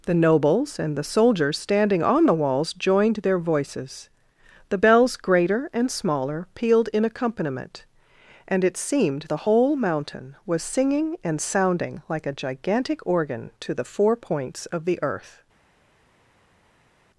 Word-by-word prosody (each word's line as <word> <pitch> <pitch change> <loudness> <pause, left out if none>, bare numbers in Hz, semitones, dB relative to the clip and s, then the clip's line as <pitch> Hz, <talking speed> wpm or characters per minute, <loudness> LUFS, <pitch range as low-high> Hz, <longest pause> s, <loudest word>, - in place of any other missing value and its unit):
The 180 - +1
nobles 165 - +3
and 150 -2 -3
the 145 - -3
soldiers 160 -7 +2
standing 205 -1 +1
on 300 - +4
the - - +5
walls 150 0 -1
joined 195 +4 +2
their 195 -3 +1
voices, 150 -5 -4 0.6
the 200 - -1
bells 230 +4 +6
greater 190 - +1
and 245 +3 0
smaller 150 +4 -3
pealed 230 -1 +3
in 215 +1 +1
accompaniment, 215 - -5 0.6
and 190 0 0
it 185 - +1
seemed 160 - -1
the 150 +5 -5
whole 240 +8 +3
mountain 150 - -4
was 165 -2 -2
singing 285 +5 0
and 160 -4 -3
sounding 185 0 -1
like 155 -2 -5
a 140 - -3
gigantic 185 - -4
organ 150 -10 -2
to 165 - -5
the - - -6
four 215 +3 +1
points 150 - -7
of 170 -2 -7
the 175 0 -1
earth. - - -6
180 Hz, 145 wpm, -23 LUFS, 155-225 Hz, 0.6 s, bells